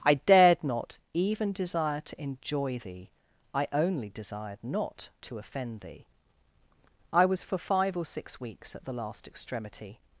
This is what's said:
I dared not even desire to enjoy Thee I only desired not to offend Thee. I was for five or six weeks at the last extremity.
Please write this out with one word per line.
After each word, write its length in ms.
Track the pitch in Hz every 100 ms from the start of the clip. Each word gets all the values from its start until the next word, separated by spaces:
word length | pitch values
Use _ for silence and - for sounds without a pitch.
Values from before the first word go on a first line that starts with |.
I 120 | 147
dared 480 | 147 - 190 180 175
not 340 | 147 117 - - _
even 380 | 165 190 214 208
desire 500 | 196 180 175 156 147
to 200 | - -
enjoy 580 | 143 131 - 147 139 123
Thee 300 | 98 90 92 _ _ _ _
I 140 | 139 143
only 360 | 143 175 170 104
desired 500 | 110 104 104 107 101
not 460 | 120 185 190 - - _
to 160 | - 113
offend 440 | - 139 120 110
Thee. 240 | 92 71 - _ _ _ _ _ _ _ _ _ _
I 140 | 170
was 180 | 185 185
for 140 | - 180
five 400 | - 190 190 180
or 80 |
six 340 | 165 - - -
weeks 360 | 120 - -
at 100 | -
the 80 | -
last 340 | 123 107 - -
extremity. 720 | - - 120 107 - 101 107 _ _